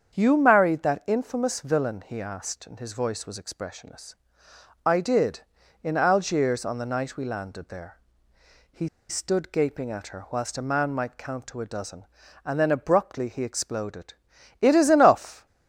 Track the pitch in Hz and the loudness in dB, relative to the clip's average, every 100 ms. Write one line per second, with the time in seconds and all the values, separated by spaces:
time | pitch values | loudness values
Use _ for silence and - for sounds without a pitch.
0 | _ - 226 302 277 208 180 160 151 143 | _ 0 2 6 8 8 6 2 0 -2
1 | - 226 247 247 247 - 135 156 131 104 | -2 -2 -2 -4 -4 -4 -2 0 0 -6
2 | - 117 101 95 - - - 113 120 107 | -10 -10 -8 -10 -10 -12 -14 -14 -12 -4
3 | 120 107 - 104 - - 90 - - - | -4 -4 -10 -14 -14 -12 -12 -12 -20 -20
4 | - - _ _ _ - - _ 165 175 | -20 -20 _ _ _ -20 -20 _ 0 0
5 | 180 247 123 - _ _ _ _ 160 156 | 2 2 2 -4 _ _ _ _ -4 0
6 | 165 196 180 165 131 123 - 120 120 127 | 4 2 2 0 0 0 -4 -6 -4 -6
7 | 131 - 127 107 98 95 85 92 85 - | -6 -8 -8 -8 -8 -14 -14 -14 -16 -20
8 | _ _ _ _ _ _ _ _ 165 _ | _ _ _ _ _ _ _ _ -10 _
9 | - - - 185 - 160 143 - 123 107 | -12 -10 -2 -2 0 -2 -2 -2 -8 -8
10 | - 98 - 123 117 - 131 139 147 135 | -10 -16 -8 -6 -6 -8 -2 -2 -2 -2
11 | 123 - - 131 - 123 110 107 98 90 | -6 -8 -12 -12 -10 -12 -8 -8 -10 -14
12 | - _ - - 143 143 156 143 - 185 | -20 _ -20 -14 -6 0 0 0 2 2
13 | - - 123 - 120 - - 117 104 92 | 2 -8 -6 -4 -6 -6 -6 -6 -6 -10
14 | - _ _ _ - _ 247 320 285 302 | -18 _ _ _ -20 _ 4 6 6 8
15 | 226 113 - - _ _ | 8 8 -2 -20 _ _